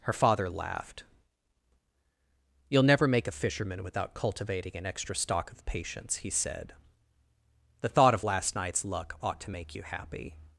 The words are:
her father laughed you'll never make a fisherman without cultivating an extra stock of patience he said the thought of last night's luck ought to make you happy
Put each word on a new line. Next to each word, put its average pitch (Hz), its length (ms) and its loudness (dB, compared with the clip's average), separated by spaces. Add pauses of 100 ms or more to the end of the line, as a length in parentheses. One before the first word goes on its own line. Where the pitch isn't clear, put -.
her 117 120 -4
father 101 360 4
laughed 87 540 -8 (1700)
you'll 135 140 6
never 143 240 6
make 123 200 4
a 98 40 -2
fisherman 95 520 -4
without 95 300 -4
cultivating 98 640 -2
an 87 100 -8
extra 95 300 -6
stock - 360 -2
of - 140 -20
patience - 520 -4
he - 120 -6
said - 440 -4 (1080)
the 120 80 -2
thought 131 240 8
of 107 120 0
last 98 320 -2
night's 90 300 -2
luck 87 380 -6
ought 98 180 -4
to - 100 -10
make 87 280 -10
you 98 80 -10
happy - 540 -10 (220)